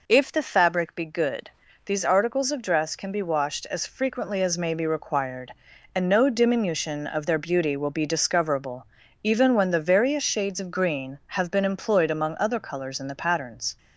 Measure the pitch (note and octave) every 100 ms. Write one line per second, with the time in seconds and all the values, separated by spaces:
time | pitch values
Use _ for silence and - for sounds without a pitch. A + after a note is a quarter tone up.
0 | _ A#3+ C4+ D#4 - G3+ F3 E3+ E3 -
1 | E3 E3+ D3 B2 - _ _ _ - G3
2 | D3 F#3+ A#3 C4 B3+ C#4 G#3 E3 D#3 -
3 | G3 G3+ F3 D#3 D3 - - - - -
4 | C4 B3+ F#3+ G3 F#3 E3+ E3 D#3+ D#3+ D#3
5 | - C#3+ C3+ B2+ B2+ - _ - _ F#3
6 | F3+ G3+ C#4 A#3 A#3+ A#3+ G3 D#3 D#3+ D3
7 | D3 D#3 D3 D#3+ E3 F3 D#3 C#3 D3 D3+
8 | D3+ D#3+ - F3 D#3+ C#3 C3+ B2+ - _
9 | - _ G#3+ A3 C4 A#3 F#3 F3 D#3 F#3+
10 | B3+ D4 - A3 G3 F#3 F#3 F3+ F3+ C#3+
11 | C3 C#3 - G3 F3+ G3 G3 F#3+ - G3+
12 | D#3+ D#3 D#3 - A3 A#3 - C#3 C3+ C3+
13 | C3+ C#3 E3+ E3+ B2 A2+ - - _